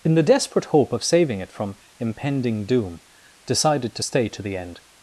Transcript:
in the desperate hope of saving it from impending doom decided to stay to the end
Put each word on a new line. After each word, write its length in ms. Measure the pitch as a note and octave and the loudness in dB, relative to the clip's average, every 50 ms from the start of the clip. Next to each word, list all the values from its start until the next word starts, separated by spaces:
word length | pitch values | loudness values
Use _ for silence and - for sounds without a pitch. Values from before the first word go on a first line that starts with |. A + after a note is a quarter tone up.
| _ | _
in 120 | D#3+ D#3+ | 4 4
the 80 | E3 D#3 | 4 6
desperate 420 | D3 F3 F3 - - - E3 - | 6 4 4 2 0 -2 -2 -2
hope 280 | - - D3+ A#2+ - B2 | 4 4 2 4 4 -2
of 100 | A2 - | -4 0
saving 360 | - - E3+ F3 C#3 A2 F#2+ | 2 4 4 4 2 0 -6
it 100 | F2+ - | -8 -10
from 260 | - - A2 G2 F#2+ - - _ _ _ | -8 -8 -8 -8 -8 -12 -20 _ _ _
impending 640 | B2 A2+ G#2+ - - C#3+ C#3 C3+ A#2+ A#2+ A2+ G#2+ G#2 | -6 -6 -6 -4 -4 -4 -2 -2 -2 -2 -2 -2 -2
doom 360 | G2 B2 B2+ G#2+ F2+ E2+ E2 _ _ _ _ _ - _ _ _ | 0 0 0 0 -2 -10 -14 _ _ _ _ _ -20 _ _ _
decided 480 | - B2 - - D#3 D3 C#3+ B2 A2 - | -4 -2 0 2 2 2 2 -2 -6 -6
to 80 | - | -6
stay 280 | G#2+ - - C#3+ A#2 G2+ | -8 -2 0 0 0 0
to 140 | - - | -4 -8
the 140 | G2 G#2 F#2+ | -8 -6 -6
end 240 | F#2 F2+ F2 E2+ - _ _ _ _ | -6 -8 -10 -14 -18 _ _ _ _